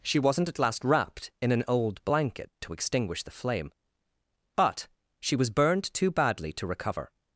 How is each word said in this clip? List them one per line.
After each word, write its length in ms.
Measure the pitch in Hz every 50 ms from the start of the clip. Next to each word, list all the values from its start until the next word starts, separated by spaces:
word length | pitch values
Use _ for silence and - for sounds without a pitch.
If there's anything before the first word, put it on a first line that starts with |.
She 180 | - - - 151
wasn't 300 | 131 139 135 - 175 175
at 100 | - -
last 240 | 135 117 110 - -
wrapped 480 | 127 151 147 104 - - - - - _ _
in 100 | - 120
an 120 | 123 117 120
old 360 | - 123 123 117 110 95 - _
blanket, 440 | - 143 156 156 120 - - - _ _ _
to 120 | - - 82
extinguish 500 | 82 - - - 127 117 87 85 - -
the 80 | -
flame; 400 | - - - 127 120 92 76 71 _ _ _ _ _ _ _ _ _ _ _ _ _ _ _ _ _
but 320 | - 190 117 85 - - - _ _ _ _ _ _
she 160 | - - 147
was 160 | 123 131 117
burned 420 | 101 143 143 156 180 196 - -
too 180 | _ - 185 185
badly 420 | - - 147 120 104 - 80 78
to 140 | - - -
recover. 440 | 87 90 - - - - 76 67 - _ _ _ _ _